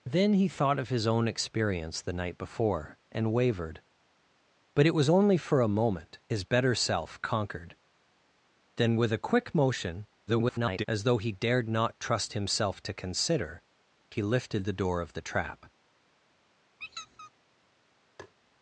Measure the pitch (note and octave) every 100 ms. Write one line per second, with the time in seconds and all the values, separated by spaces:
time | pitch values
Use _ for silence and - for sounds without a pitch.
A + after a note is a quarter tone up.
0 | - D3 G3+ G3+ F#3+ - C#3 C#3 B2+ B2+
1 | A2 A2+ A2+ - - A2+ G#2+ F2+ D#2+ -
2 | - F2+ F2+ E2+ F2+ - A2+ F2 D2+ -
3 | _ A2+ A2+ A#2 B2+ F#2 D#2+ D#2 _ _
4 | _ _ _ _ _ _ _ - D#3 D#3+
5 | C#3 F3+ G#3 F3+ - C#3+ A2+ G2+ A#2 F2
6 | - - _ A2 F#2 B2 C3 A2+ - F#2
7 | D#2 - - A2+ G2+ - E2+ - _ _
8 | _ _ _ _ _ _ _ - A#2 A2+
9 | A#2 A2 - A#3+ - E3 C3 A#2+ F#2+ E2+
10 | G#2 _ - A2+ A#2+ A#2+ A#2 F#2 G#2+ G#2
11 | A2+ A#2+ A2 G2 A#2 B2+ A2+ A2+ A2+ -
12 | - A#2 - A2 G2+ - G#2 - - F#2+
13 | F#2 F2 - D#3+ D#2+ E2 _ _ _ _
14 | _ - G2+ B2 - G#2+ G2 F#2+ F#2+ F2
15 | E2+ - - G2+ D#2+ - - _ _ _
16 | _ _ _ _ _ _ _ _ C6+ C6+
17 | C6+ C6+ C6+ _ _ _ _ _ _ _
18 | _ - - _ _ _